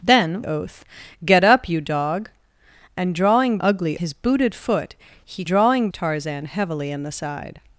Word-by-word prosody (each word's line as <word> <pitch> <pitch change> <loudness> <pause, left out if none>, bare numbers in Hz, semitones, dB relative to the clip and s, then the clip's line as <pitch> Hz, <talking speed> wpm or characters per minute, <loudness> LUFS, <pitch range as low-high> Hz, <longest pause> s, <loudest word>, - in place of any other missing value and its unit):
Then, 205 -3 +4
oath, 155 -1 -7 0.4
"Get 190 0 +6
up, 245 -1 +6
you 165 -2 -1
dog!" 155 +6 -3 0.7
and, 180 -1 -2
drawing 220 +5 +3
ugly 180 -5 0
his 165 -4 -5
booted 245 - 0
foot, - - -3 0.3
he 185 - -10
drawing 220 +5 +3
Tarzan 155 -3 -5
heavily 160 -5 -5
in 145 0 -7
the 150 - -8
side. 145 0 -9
180 Hz, 145 wpm, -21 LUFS, 155-210 Hz, 0.7 s, Get